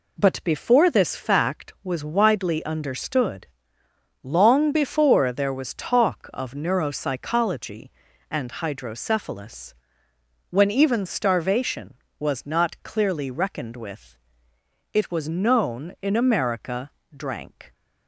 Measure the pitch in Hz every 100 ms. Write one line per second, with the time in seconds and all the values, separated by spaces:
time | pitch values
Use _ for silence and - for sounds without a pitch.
0 | _ - 185 - - 156 - 247 349 233
1 | 175 - - 185 120 151 - _ 190 170
2 | 151 175 214 214 180 156 156 160 147 131
3 | - 262 214 95 - _ _ _ _ _
4 | _ _ 131 165 214 269 302 294 285 -
5 | 302 202 131 127 139 135 127 - - 247
6 | 196 - - - 127 135 160 190 151 -
7 | 151 131 - 240 226 139 - 104 - _
8 | _ _ _ 151 123 - 160 139 123 113
9 | - 220 - 101 101 - - _ _ _
10 | _ _ _ _ _ 185 202 226 294 233
11 | 190 - 202 180 165 208 254 - 95 -
12 | _ _ 151 131 143 160 170 - - 220
13 | 202 160 135 127 190 - 117 120 107 98
14 | - _ _ _ _ _ _ _ _ 214
15 | 202 170 147 170 208 247 147 117 165 -
16 | 196 208 254 196 123 117 - 123 139 _
17 | _ 143 143 98 67 _ - _ _ _